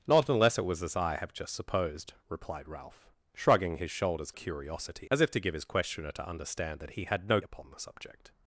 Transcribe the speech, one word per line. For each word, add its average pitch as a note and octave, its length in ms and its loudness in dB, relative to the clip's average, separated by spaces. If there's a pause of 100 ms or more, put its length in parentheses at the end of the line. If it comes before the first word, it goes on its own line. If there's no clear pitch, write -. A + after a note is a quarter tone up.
'Not D3+ 220 6
unless A#2 280 6
it G2+ 80 0
was F2 160 0
as E2+ 140 -4
I E2+ 220 2
have - 160 -8
just - 200 -8
supposed,' E2 600 -2 (140)
replied - 400 -10
Ralph, - 420 -14 (260)
shrugging F#2 420 4
his E2 140 -6
shoulders E2 400 -2
curiosity, - 800 -8
as C#3 100 4
if D#3 100 4
to A2 100 -2
give F2+ 140 -2
his D2+ 100 -6
questioner D#2+ 480 -2
to - 160 -8
understand D#2+ 520 -6
that - 100 -12
he F#2+ 140 -6
had G2 220 -2
no G#2+ 140 6
upon C#2 300 -16
the - 80 -20
subject. - 540 -14 (200)